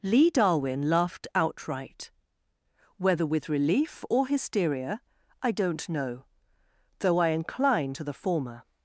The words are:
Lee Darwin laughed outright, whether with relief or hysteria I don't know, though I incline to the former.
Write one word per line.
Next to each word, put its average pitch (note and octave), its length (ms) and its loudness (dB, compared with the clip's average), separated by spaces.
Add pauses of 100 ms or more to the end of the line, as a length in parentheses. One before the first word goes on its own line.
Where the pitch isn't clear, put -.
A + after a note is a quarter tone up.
Lee B3+ 280 4
Darwin D3 580 2
laughed E3+ 460 0
outright, D#3 720 -4 (880)
whether F3+ 260 2
with D3+ 240 0
relief D#3 600 0
or B3+ 200 0
hysteria E3+ 720 -2 (420)
I A#3 80 0
don't F3+ 380 -2
know, C3+ 360 -4 (720)
though F3 200 2
I E3+ 100 4
incline D#3+ 680 0
to D#3 100 -8
the C#3+ 80 -4
former. C3+ 520 -4 (200)